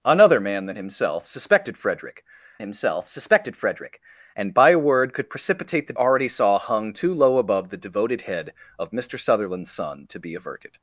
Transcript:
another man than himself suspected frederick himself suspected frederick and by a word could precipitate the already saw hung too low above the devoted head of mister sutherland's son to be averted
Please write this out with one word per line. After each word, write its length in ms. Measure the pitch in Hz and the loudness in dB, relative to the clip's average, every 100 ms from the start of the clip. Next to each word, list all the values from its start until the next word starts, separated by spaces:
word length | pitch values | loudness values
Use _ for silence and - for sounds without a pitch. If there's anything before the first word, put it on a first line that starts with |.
another 360 | 123 170 208 131 | 2 6 8 6
man 260 | 98 98 | 2 -4
than 100 | 95 | -6
himself 520 | 98 95 - 98 82 - | -10 -10 -4 -2 -4 -8
suspected 500 | 131 - 202 - - | -10 2 2 2 -6
frederick 460 | 101 85 - - _ - - _ | -4 -4 -10 -18 _ -20 -20 _
himself 500 | 101 104 117 82 - | -12 -4 -4 -4 -8
suspected 480 | - - 214 170 - | -12 2 2 2 -4
frederick 440 | 104 - 67 - _ _ - - | -4 -4 -14 -20 _ _ -16 -6
and 160 | 98 | 0
by 180 | 95 143 | 6 6
a 80 | 175 | 6
word 340 | 147 131 127 | 4 2 0
could 160 | 127 - | -4 -8
precipitate 600 | - - 185 170 170 - | -6 -4 -4 -2 -4 -4
the 40 | |
already 360 | 131 127 131 127 | -2 2 2 0
saw 280 | - 104 101 | 0 2 2
hung 360 | - 110 110 | 0 -4 -4
too 200 | 104 175 | -4 -4
low 260 | 170 135 131 | 4 4 4
above 320 | 104 98 92 | 2 -2 -2
the 60 | 92 | -12
devoted 440 | 101 101 117 123 | -6 -4 -2 -4
head 320 | - 87 78 _ - - | -6 -8 -8 _ -20 -10
of 160 | 98 | -8
mister 240 | 113 - 131 | -6 -8 -6
sutherland's 540 | - 110 98 92 85 | 0 0 0 -6 -6
son 360 | - 78 71 71 | -6 -6 -10 -16
to 120 | 92 | -14
be 140 | 85 | -12
averted 440 | 85 69 65 - _ | -12 -12 -16 -18 _